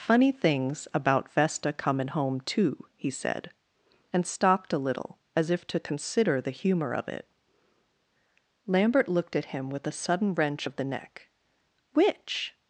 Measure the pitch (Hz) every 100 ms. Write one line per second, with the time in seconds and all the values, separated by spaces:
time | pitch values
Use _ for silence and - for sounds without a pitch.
0 | - 240 269 262 165 139 131 156 - 156
1 | 135 135 - - 156 - 147 147 147 135
2 | 135 156 135 131 - - 175 - - _
3 | 139 - - - - _ _ _ _ _
4 | _ 175 175 - 190 190 - 156 135 127
5 | - - _ - 160 175 - 165 - 143
6 | - - 214 131 131 131 190 180 139 113
7 | - - - _ _ _ _ _ _ _
8 | _ _ _ _ _ _ - 185 214 269
9 | 247 175 170 151 - 143 135 139 151 -
10 | - 180 208 170 151 147 139 - 135 131
11 | - - - _ _ _ _ _ _ 294
12 | 392 - - - - _